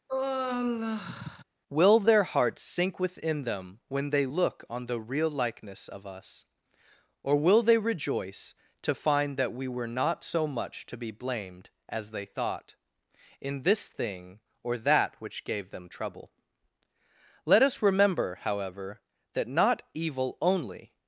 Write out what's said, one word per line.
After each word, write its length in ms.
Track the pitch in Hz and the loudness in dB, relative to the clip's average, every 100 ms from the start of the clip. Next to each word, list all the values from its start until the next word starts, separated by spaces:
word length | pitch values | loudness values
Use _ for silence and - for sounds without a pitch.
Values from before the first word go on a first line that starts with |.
| _ 262 269 262 254 247 247 233 226 220 180 - - - - _ _ | _ -4 -2 -2 -2 0 0 0 -2 -4 -6 -10 -12 -12 -20 _ _
Will 280 | 143 190 220 | 4 6 8
their 260 | 202 220 | 6 4
hearts 380 | 175 143 120 - | 4 2 2 0
sink 380 | - - 185 185 | -4 0 -2 0
within 420 | 180 - 160 151 | -4 -2 -2 -2
them 380 | 120 101 92 104 _ | -2 -4 -6 -16 _
when 240 | 139 143 | -4 0
they 160 | 143 135 | 2 2
look 400 | 156 170 - - | 2 0 -2 -8
on 160 | 120 120 | -6 -4
the 140 | 120 | -4
real 300 | 110 139 160 | -2 -2 -2
likeness 580 | 147 120 - 107 98 - | 0 -2 -4 -12 -10 -10
of 180 | 98 98 | -10 -12
us? 380 | 95 - - - _ _ _ _ _ _ _ | -12 -12 -14 -16 _ _ _ _ _ _ _
Or 140 | - 147 | 0 4
will 240 | 156 220 | 6 6
they 160 | 220 233 | 6 4
rejoice 760 | 214 196 - 117 95 - - - _ _ | 4 -2 -2 -2 -2 -6 -8 -12 _ _
to 120 | - | -4
find 440 | 139 156 143 147 135 | 0 2 2 0 -2
that 160 | 120 | -2
we 140 | 120 131 | -2 -4
were 200 | 123 117 | -4 -4
not 360 | 120 143 165 | 0 0 -2
so 220 | - 165 156 | -2 0 0
much 400 | 127 98 - - | -2 -4 -8 -10
to 100 | 117 | -6
be 120 | 117 | -8
blamed 600 | 107 127 120 95 90 - _ - | -6 -4 -4 -6 -12 -18 _ -8
as 240 | 113 107 | -6 -4
they 140 | 107 101 | -8 -6
thought, 500 | - 117 92 - _ _ _ _ _ _ _ | -4 -2 -4 -10 _ _ _ _ _ _ _
in 220 | 139 139 | -6 -2
this 260 | 139 214 - | 2 2 0
thing 520 | - 113 92 90 101 _ _ | -4 -4 -4 -12 -20 _ _
or 140 | 120 120 | -6 -2
that 400 | 117 147 101 _ | 2 4 2 _
which 260 | 107 - - | -10 -8 -4
gave 240 | 107 92 | -6 -6
them 180 | 92 90 | -12 -12
trouble? 440 | - 107 95 - _ _ _ _ _ _ _ _ _ _ _ - | -6 -6 -6 -18 _ _ _ _ _ _ _ _ _ _ _ 4
Let 160 | 208 | 6
us 200 | 269 - | 6 4
remember, 540 | 208 190 202 147 98 92 | 2 4 4 4 -2 -4
however, 580 | 110 101 95 95 95 104 _ _ _ | -4 -2 -4 -6 -10 -10 _ _ _
that 160 | 135 113 | -4 -2
not 340 | 143 214 226 _ | 2 2 0 _
evil 440 | 156 165 131 131 - | -6 -4 -2 -2 0
only 520 | 175 190 113 90 113 _ | 0 0 -2 -10 -14 _